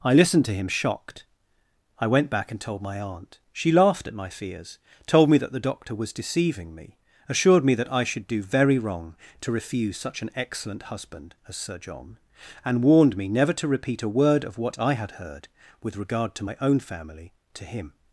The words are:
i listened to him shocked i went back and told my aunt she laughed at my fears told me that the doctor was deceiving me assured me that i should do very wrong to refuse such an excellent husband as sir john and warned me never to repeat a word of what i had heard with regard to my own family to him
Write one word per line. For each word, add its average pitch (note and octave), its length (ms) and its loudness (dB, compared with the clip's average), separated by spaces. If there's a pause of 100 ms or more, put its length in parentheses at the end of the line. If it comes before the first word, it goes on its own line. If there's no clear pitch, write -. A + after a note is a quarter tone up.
i B2+ 120 4
listened E3+ 300 6
to G#2+ 100 -4
him F#2+ 120 -4
shocked - 580 -6 (720)
i A2+ 80 -2
went C#3 240 2
back G2+ 180 -4
and A2 100 -10
told G2+ 220 -8
my G2 180 -10
aunt F#2+ 400 -12 (140)
she - 180 0
laughed F3+ 360 4
at A2 80 -12
my F#2+ 140 -10
fears F2+ 500 -12 (260)
told D#3+ 240 6
me D3+ 80 8
that B2+ 140 0
the C3 80 -8
doctor C3 340 -6
was G#2+ 200 -8
deceiving A#2 600 -4
me - 240 -20 (320)
assured F3 340 6
me C3 120 6
that A#2+ 180 -4
i B2+ 100 0
should A2+ 220 -6
do G#2+ 160 -2
very C3+ 380 4
wrong E2+ 360 -6 (260)
to - 100 -4
refuse A2+ 460 -4
such - 260 -10
an A2+ 120 -8
excellent A2+ 480 -10
husband E2+ 520 -16 (120)
as - 80 -16
sir - 220 -12
john E2+ 400 -16 (480)
and B2 180 0
warned D3 320 8
me G2 120 -4
never C3 260 2
to E3 140 -6
repeat B2+ 340 -4
a A2+ 80 -4
word C#3+ 340 2
of - 140 -12
what A#2 220 -6
i B2+ 140 0
had A2 180 -6
heard D2 360 -16 (360)
with G#2 140 -8
regard A2+ 380 -4
to G#2 100 -8
my G2 180 -8
own C#3 180 2
family E2 540 -12 (220)
to - 100 -14
him E2 300 -10 (180)